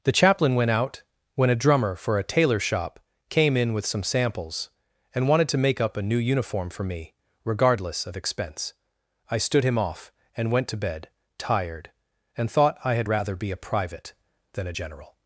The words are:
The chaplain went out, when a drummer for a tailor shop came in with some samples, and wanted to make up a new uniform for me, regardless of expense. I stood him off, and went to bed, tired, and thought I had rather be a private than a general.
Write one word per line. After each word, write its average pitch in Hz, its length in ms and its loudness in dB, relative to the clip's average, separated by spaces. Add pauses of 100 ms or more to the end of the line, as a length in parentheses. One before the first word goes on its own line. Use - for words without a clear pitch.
The 139 80 2
chaplain 175 440 4
went 120 160 4
out, 113 320 -2 (320)
when 127 160 4
a 123 40 4
drummer 120 400 4
for 107 220 -2
a 98 60 0
tailor 131 360 2
shop 87 400 -4 (300)
came 151 260 2
in 120 180 2
with 107 120 -2
some 104 180 -4
samples, 101 680 -4 (440)
and 127 140 0
wanted 156 220 4
to - 80 0
make 135 220 0
up 113 160 -2
a 107 60 -2
new 107 160 0
uniform 117 520 -2
for - 140 -8
me, 87 300 -6 (300)
regardless 110 640 0
of 87 100 -12
expense. - 560 -8 (560)
I 117 80 0
stood 135 260 2
him 127 140 2
off, 92 340 -4 (240)
and 113 160 -2
went 123 180 0
to 110 80 -6
bed, 85 320 -6 (280)
tired, 85 540 -4 (440)
and 113 140 -2
thought 147 340 2
I 127 120 0
had 117 140 -2
rather 104 280 -2
be 98 160 -6
a 90 60 -6
private 90 560 -6 (400)
than 92 140 -6
a 87 60 -6
general. 78 440 -12 (100)